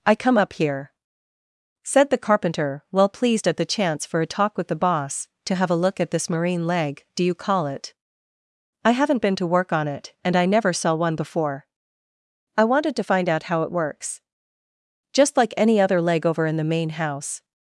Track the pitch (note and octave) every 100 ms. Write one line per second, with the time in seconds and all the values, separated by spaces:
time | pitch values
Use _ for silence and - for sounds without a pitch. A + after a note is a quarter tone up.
0 | - A3 B3+ A#3 F#3 - D#3 C#3 C3+ _
1 | _ _ _ _ _ _ _ _ - C4+
2 | C#4+ A#3+ - G#3 F3+ D#3+ D3 C#3 _ F#3+
3 | G3+ - B3 A3 F3+ D#3+ E3 - F#3 D3
4 | - E3+ D#3+ - G#3 - E3+ D#3+ F#3 D#3+
5 | C#3 - - _ - F#3 F3+ E3+ F#3 -
6 | E3+ E3 - E3 F3 F3+ E3 F3+ D3 C#3
7 | _ - F3+ F3 - F#3+ C#3+ C#3 - _
8 | _ _ _ _ _ _ _ _ A3 A#3+
9 | D4 C4 G#3 F#3+ F3 F3+ F#3 D#3+ D3+ C#3
10 | - _ F3+ F3+ F3+ G#3 G3 E3+ F3 D#3+
11 | E3+ D#3+ D3+ E3+ D3+ C#3 _ _ _ _
12 | _ _ _ _ _ - A3 C4+ D#4 B3
13 | G3 F#3+ F3+ D#3+ - E3 D#3 F3 D3+ -
14 | - - _ _ _ _ _ _ _ _
15 | _ - C#4+ - A3+ - A3 G#3+ F#3+ F3+
16 | E3+ E3 E3+ D#3+ D#3+ D#3+ D#3 E3 D#3+ D#3
17 | D#3 C#3+ - - _ _